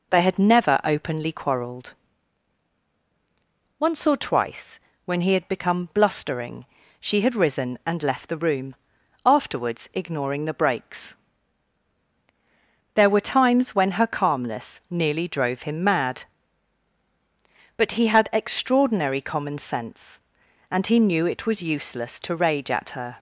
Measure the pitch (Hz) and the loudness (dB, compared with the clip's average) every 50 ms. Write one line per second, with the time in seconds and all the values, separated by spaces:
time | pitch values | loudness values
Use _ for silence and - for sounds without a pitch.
0 | _ _ - 175 180 185 - - 196 208 233 240 233 151 139 - - 156 151 151 | _ _ 2 4 4 4 2 4 4 6 6 6 6 4 0 2 2 0 -2 -2
1 | - - 156 156 151 165 - - - 147 135 123 120 120 123 127 127 - - _ | -2 -6 -6 -4 -4 -6 -8 -4 -2 -2 -2 -2 -4 -8 -10 -14 -16 -18 -20 _
2 | _ _ _ _ _ _ _ _ _ _ _ _ _ _ _ _ _ _ _ _ | _ _ _ _ _ _ _ _ _ _ _ _ _ _ _ _ _ _ _ _
3 | _ _ _ _ _ _ _ _ _ _ _ _ _ _ _ _ 294 330 330 - | _ _ _ _ _ _ _ _ _ _ _ _ _ _ _ _ 0 0 0 2
4 | - 311 285 - - - - 131 98 - - - - - - - _ _ _ _ | 0 0 0 0 -2 0 0 0 0 0 -6 -12 -12 -12 -14 -18 _ _ _ _
5 | _ - 175 175 175 185 190 185 180 _ 190 - - 180 175 180 180 170 _ 208 | _ -4 -2 0 2 2 2 0 0 _ -6 -2 0 -2 -2 -2 -4 -4 _ 2
6 | 208 196 - - - - 131 123 120 120 120 120 127 _ _ _ _ _ _ _ | 2 2 2 -4 -6 -6 -6 -6 -6 -10 -12 -14 -18 _ _ _ _ _ _ _
7 | - - - 208 196 247 240 226 180 147 - - 131 123 127 - _ 165 170 165 | -6 0 0 2 2 2 2 2 0 2 2 -2 -4 -4 -6 -6 _ -4 -4 -2
8 | 151 139 131 - - - 170 151 160 165 147 131 131 135 131 _ _ _ _ _ | -2 -2 -4 -4 -6 -8 -6 -2 -2 -2 -2 -2 -6 -10 -14 _ _ _ _ _
9 | _ _ _ _ _ 247 277 285 - - - 123 120 117 117 - - - _ 190 | _ _ _ _ _ 4 4 4 2 -2 -8 -4 -4 -4 -6 -6 -12 -8 _ -8
10 | 175 - 165 147 139 135 139 143 151 156 147 - 160 139 123 110 _ _ - - | -6 -6 -6 -4 -4 -4 -4 -4 -4 -6 -2 0 0 0 0 -2 _ _ -10 -10
11 | - - - _ _ _ _ _ _ _ _ _ _ _ _ _ _ _ _ _ | -10 -10 -12 _ _ _ _ _ _ _ _ _ _ _ _ _ _ _ _ _
12 | _ _ _ _ _ _ _ _ _ _ _ _ _ _ _ _ _ _ _ 214 | _ _ _ _ _ _ _ _ _ _ _ _ _ _ _ _ _ _ _ 4
13 | 208 202 202 208 - - - 269 262 247 247 247 254 - - 202 190 196 175 185 | 4 6 4 2 0 2 2 4 4 6 4 4 2 2 2 0 0 2 2 0
14 | 226 - - - 202 175 147 127 123 120 110 113 - - - - _ _ 175 170 | 0 0 0 0 2 2 2 0 -2 -6 -6 -8 -8 -10 -12 -14 _ _ -2 0
15 | 165 151 147 160 175 175 - 147 127 120 127 - - 151 156 160 180 202 196 156 | 0 0 0 -2 -4 -4 -2 0 0 0 -2 -4 -6 -8 -6 0 0 2 2 2
16 | 135 127 127 - - _ _ _ _ _ _ _ _ _ _ _ _ _ _ _ | 0 -2 -4 -6 -12 _ _ _ _ _ _ _ _ _ _ _ _ _ _ _
17 | _ _ _ _ _ _ _ _ _ _ _ _ - _ _ - 220 - - 220 | _ _ _ _ _ _ _ _ _ _ _ _ -20 _ _ -2 -2 0 2 0
18 | 233 220 214 220 214 - - 220 - - - - - - 254 269 277 262 220 185 | 2 6 6 4 4 4 -2 -2 -2 0 -4 -4 0 2 2 2 4 2 0 0
19 | 151 135 135 139 - - - 151 143 143 147 143 - - - 123 117 113 - - | 0 -2 -2 -4 -6 -4 -6 -4 -4 -4 -6 -6 -4 -4 -4 -4 -6 -8 -10 -12
20 | - - - - _ _ _ _ _ _ _ _ _ _ - 185 190 - 226 233 | -12 -12 -14 -18 _ _ _ _ _ _ _ _ _ _ -2 -2 2 4 4 6
21 | 226 202 170 160 165 175 123 - - 220 220 - 180 160 151 139 - - - 120 | 6 4 4 2 0 0 -2 -2 -2 -2 -2 -2 -2 -2 -2 -2 -4 -6 -6 -6
22 | 117 120 - - - - 175 160 180 165 151 143 131 - 127 - - - - 135 | -6 -6 -8 -10 -6 -6 -2 0 0 0 0 -2 -2 -4 -4 -4 -4 -8 -10 -8
23 | 123 120 123 - | -10 -10 -10 -12